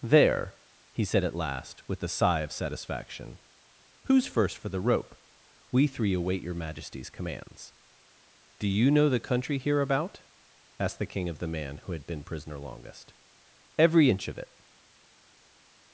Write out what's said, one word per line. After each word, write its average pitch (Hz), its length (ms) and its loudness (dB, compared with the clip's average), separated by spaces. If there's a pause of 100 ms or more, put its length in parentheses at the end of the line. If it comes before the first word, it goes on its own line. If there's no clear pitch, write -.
"There," 104 540 4 (360)
he 110 140 0
said 95 180 2
at 87 120 -4
last, 71 540 -6
with 95 140 -4
a 90 60 -4
sigh 87 320 2
of 76 140 -6
satisfaction, 64 840 -8 (640)
"who's 262 240 2
first 101 300 0
for 104 120 -10
the 92 100 -4
rope. 107 400 -2 (520)
We 139 160 4
three 104 260 0
await 90 280 0
your 85 120 -6
majesty's 80 560 -8
commands." - 640 -10 (840)
"Do 104 100 0
you 110 220 4
know 147 180 4
the 127 100 2
country 127 400 -2
hereabout?" 143 600 -2 (580)
asked 95 200 -2
the 101 80 -2
king 90 220 -4
of 82 100 -6
the 90 80 -4
man 78 320 -4
who - 140 -8
had 76 120 -6
been 78 200 -6
prisoner 76 340 -8
longest. 58 560 -14 (640)
"Every 160 320 8
inch 98 180 0
of - 80 -10
it." - 240 -14 (1300)